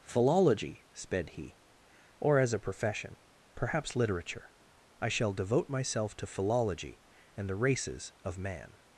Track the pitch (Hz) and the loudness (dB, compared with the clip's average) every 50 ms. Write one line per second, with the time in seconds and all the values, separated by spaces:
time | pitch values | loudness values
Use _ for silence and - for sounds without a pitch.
0 | _ - - 123 120 135 160 190 190 156 110 - - 71 - - - _ - - | _ 0 2 4 6 6 6 8 8 6 6 4 0 -8 -8 -12 -18 _ -16 -16
1 | - - - 92 80 - - - 76 - - _ _ _ - _ - _ - - | -6 -2 -2 -2 -2 -4 -8 -10 -12 -12 -14 _ _ _ -20 _ -20 _ -20 -20
2 | - - - _ - 147 147 135 131 117 113 101 - 101 95 - - 107 104 - | -20 -20 -10 _ 2 4 4 4 4 2 0 -2 -2 -6 -4 -2 -2 -2 -2 -4
3 | - - - - - _ _ _ _ _ _ - - 117 - 156 - - - 123 | -8 -10 -14 -18 -20 _ _ _ _ _ _ -4 -4 -2 -2 -2 -4 -2 0 0
4 | 120 107 95 87 - - - - - - - _ - - _ - - _ - - | 2 2 2 -2 -2 -6 -12 -12 -14 -18 -20 _ -20 -20 _ -20 -20 _ -8 -6
5 | - 113 - - 120 104 98 104 98 95 123 160 - - 135 131 135 - - 117 | -4 -2 0 0 0 0 0 -2 0 2 2 0 2 0 -4 -4 -4 -2 -2 -2
6 | 107 104 - - - - - - 95 101 117 123 117 104 87 78 - 67 55 - | -2 -2 -4 -8 -10 -8 -4 -2 0 2 2 2 2 0 -2 -4 -8 -12 -14 -16
7 | _ _ - - - - _ - 98 95 95 98 123 135 131 - - - 64 - | _ _ -20 -20 -20 -16 _ -8 -6 -4 -2 2 2 2 2 2 -2 -6 -8 -10
8 | - - - _ - 95 90 92 92 98 92 73 53 - - - - - _ | -12 -16 -18 _ -10 -8 -8 -6 -8 -8 -8 -10 -12 -18 -20 -20 -20 -20 _